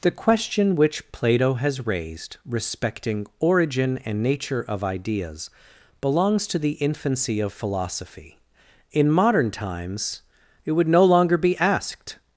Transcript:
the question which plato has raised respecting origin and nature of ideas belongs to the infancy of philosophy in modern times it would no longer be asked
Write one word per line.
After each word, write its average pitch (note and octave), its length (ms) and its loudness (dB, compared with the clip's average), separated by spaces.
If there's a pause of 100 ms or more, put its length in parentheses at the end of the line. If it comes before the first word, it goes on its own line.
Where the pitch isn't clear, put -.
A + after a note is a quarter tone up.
the F3+ 80 2
question G3+ 640 0
which D3+ 360 0
plato A#2+ 420 2
has C3 320 -2
raised E2 580 -6
respecting A2 840 -4 (120)
origin C#3 640 2
and G#2+ 200 -2
nature C3 440 -2
of G2+ 160 -4
ideas F#2 680 -4 (500)
belongs F#3 460 0
to - 100 -4
the D3+ 140 0
infancy C3+ 680 -2
of G#2 140 -2
philosophy - 880 -8 (520)
in D3 200 2
modern F3 400 2
times F#2 720 -8 (420)
it D#3+ 80 -6
would E3 140 2
no E3+ 180 6
longer F3 320 6
be F3+ 220 0
asked - 600 -2 (180)